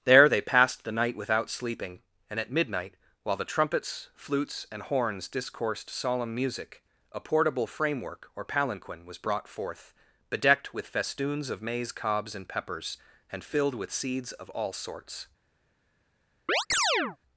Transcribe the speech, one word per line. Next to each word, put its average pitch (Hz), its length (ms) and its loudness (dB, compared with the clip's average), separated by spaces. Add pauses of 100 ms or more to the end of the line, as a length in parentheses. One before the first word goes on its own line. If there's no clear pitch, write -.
There 135 220 12
they 113 160 4
passed - 420 4
the 110 100 -4
night 113 240 0
without 110 320 0
sleeping, 104 520 -6 (280)
and 107 100 -4
at 110 120 -6
midnight, 107 420 -2 (300)
while 101 120 2
the 95 100 -2
trumpets, - 680 -2
flutes, - 580 -4
and 107 120 -10
horns 113 440 0
discoursed 117 640 -4
solemn 123 440 -2
music, 120 500 -4 (280)
a - 80 -6
portable 151 480 2
framework 123 680 -4
or 101 120 -8
palanquin 95 600 -4
was 87 120 -14
brought 104 300 -2
forth, - 460 -8 (360)
bedecked 135 440 2
with 110 140 -6
festoons 139 640 -2
of 98 120 -4
maize 120 300 -4
cobs 107 420 -2
and 95 140 -8
peppers - 500 -6 (340)
and 95 120 -8
filled 143 300 0
with 98 180 -4
seeds 127 420 -4
of - 180 -14
all 107 200 -2
sorts. - 560 -10 (2000)